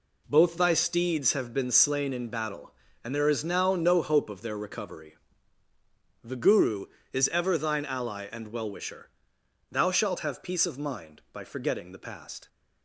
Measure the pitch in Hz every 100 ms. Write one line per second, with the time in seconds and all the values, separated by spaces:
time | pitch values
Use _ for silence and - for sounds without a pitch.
0 | _ _ - 147 170 170 180 160 - 175
1 | 175 160 131 143 120 123 127 123 - 143
2 | 143 127 117 113 110 85 67 _ _ _
3 | 120 143 147 135 156 180 190 185 165 180
4 | - 151 - 98 110 107 104 - 98 85
5 | 78 _ _ _ _ _ _ _ _ _
6 | _ _ 113 127 180 214 135 104 95 -
7 | _ 135 131 175 175 165 156 151 139 131
8 | 120 101 101 113 107 113 110 95 - 78
9 | - _ _ _ _ _ _ 135 170 175
10 | 208 - 156 127 - 180 175 131 147 110
11 | 78 76 _ 101 95 135 135 113 90 92
12 | - 95 - - - _ _ _